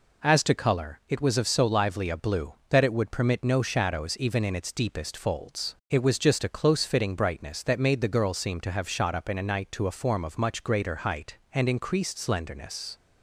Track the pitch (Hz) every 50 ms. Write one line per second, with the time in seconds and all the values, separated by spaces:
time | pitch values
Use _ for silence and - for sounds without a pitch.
0 | _ _ _ _ - 147 160 151 - - 135 - - 120 98 87 73 73 71 _
1 | _ _ 143 127 147 139 107 127 110 - - - 131 110 110 107 101 104 90 107
2 | 98 85 82 85 - 107 104 85 71 78 - _ _ _ - 135 131 123 110 117
3 | 110 - - - 123 120 123 - - 123 127 131 120 - - 127 101 92 85 78
4 | 76 82 - - 135 120 104 123 107 101 92 87 - - - - 123 101 _ 78
5 | 76 - - - - 107 85 69 - - _ - - - - _ _ _ - 131
6 | 123 135 120 - - 156 127 - - 98 - - - 151 156 - - - - 127
7 | 110 98 95 - 107 92 82 - - 73 78 - - - 123 110 131 135 139 120
8 | 120 104 104 120 107 95 90 - - 104 90 85 - 101 90 101 90 - - -
9 | 101 87 85 85 - - 101 95 92 101 101 98 95 - - - 101 92 - -
10 | - 127 110 95 85 78 - - 113 117 - - _ - 113 104 98 92 80 78
11 | - 107 87 73 - - - _ _ _ - 139 127 123 123 123 - - 180 190
12 | 180 - - - - - 107 87 80 85 - 73 76 - - - - - - _
13 | _ _ _ _